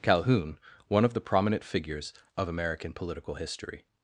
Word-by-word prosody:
Calhoun, 100 - +4 0.3
one 105 +3 +6
of 120 - +3
the 115 - -1
prominent 105 +2 +3
figures 75 -5 -4 0.2
of 95 -2 0
American 85 -1 -3
political - - -7
history. - - -7
95 Hz, 150 wpm, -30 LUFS, 80-105 Hz, 0.3 s, one